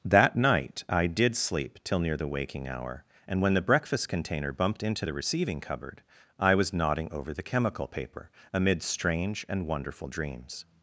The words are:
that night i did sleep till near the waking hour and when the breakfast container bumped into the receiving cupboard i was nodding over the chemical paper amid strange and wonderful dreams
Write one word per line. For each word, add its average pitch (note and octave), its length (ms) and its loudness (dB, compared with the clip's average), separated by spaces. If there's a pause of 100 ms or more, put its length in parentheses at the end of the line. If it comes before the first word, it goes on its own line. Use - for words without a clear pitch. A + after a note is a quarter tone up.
that G2+ 320 8
night A#2 540 2
i F2 160 4
did A2 320 2
sleep C#2+ 460 -2
till - 160 0
near E2 180 2
the D2+ 100 -2
waking C#2 400 -6
hour B1+ 360 -8 (240)
and F#2+ 120 0
when G2 140 4
the F#2 80 4
breakfast B2 480 0
container D#2 420 -2
bumped F#2 300 0
into G#2+ 240 -2
the D#2+ 100 -4
receiving F#2+ 460 -2
cupboard C#2 420 -8 (380)
i F#2+ 160 6
was F#2+ 160 2
nodding D#2+ 400 0
over D2 220 -6
the F2 100 -8
chemical G#2+ 440 -2
paper - 420 -10 (240)
amid F#2+ 280 4
strange F2 680 -2
and F#2 180 -2
wonderful C#2+ 400 -6
dreams C2 580 -8 (180)